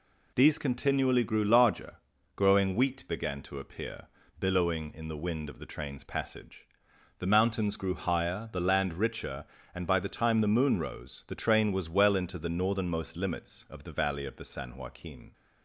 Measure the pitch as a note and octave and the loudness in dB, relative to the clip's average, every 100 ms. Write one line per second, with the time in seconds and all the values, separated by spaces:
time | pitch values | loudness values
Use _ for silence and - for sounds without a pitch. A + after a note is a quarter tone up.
0 | _ _ _ - C#3+ D3+ C3+ B2 C#3 C#3 | _ _ _ 6 6 6 -2 0 2 2
1 | C3 B2+ A2 G#2+ G#2 A#2 A#2+ F2+ - - | 4 2 2 2 4 6 6 2 -12 -16
2 | _ _ _ - G2 G2 G2 F#2+ C3+ - | _ _ _ 2 4 6 4 2 0 -2
3 | - D#2+ D2+ C#2 - C#2 C2+ - C#2 G1+ | -6 -4 -2 -6 -8 -10 -10 -10 -8 -10
4 | - _ _ - F#2+ F#2+ E2+ D#2+ D#2 D2+ | -16 _ _ -4 0 2 2 0 -4 -8
5 | D#2+ D2+ F2 D#2+ D2 B1 D2 - D2 C#2 | -6 -4 -2 -2 -6 -8 -10 -8 -8 -8
6 | - E2 - - - - _ _ _ _ | -6 -6 -6 -12 -14 -20 _ _ _ _
7 | _ _ F#2 G#2+ A#2 A2+ G#2 - F#2 E2+ | _ _ 2 4 4 2 -2 -2 -4 -2
8 | - E2+ E2+ F#2+ A2+ F#2 F2+ F#2+ F#2+ E2 | 0 0 0 -4 -4 -2 2 2 2 0
9 | A2 - D2+ C2+ - - - F2+ F2 F#2+ | -2 -2 -6 -8 -10 -20 -12 -8 0 0
10 | F#2 - A#2 A2+ G#2+ A2 C#3 G2+ C#2 A1+ | 0 -2 2 2 4 2 2 0 -2 -8
11 | B1 - - - - A2 G#2+ F#2+ E2 F2+ | -12 -16 -10 -4 2 4 4 0 0 4
12 | G#2 G2 F2+ F2 E2 E2+ F#2 G2 F2+ E2 | 6 4 -2 -4 -2 0 0 0 0 -2
13 | E2 E2+ F#2+ C#2+ - - - C#2+ E2 D#2 | -4 -4 -4 -4 -6 -10 -10 -12 -8 -2
14 | D2 C#2+ C#2 - D2 - B1+ B1 B1+ - | -2 -2 -6 -8 -10 -8 -8 -8 -12 -10
15 | E2 C2+ A1 _ _ _ | -12 -12 -16 _ _ _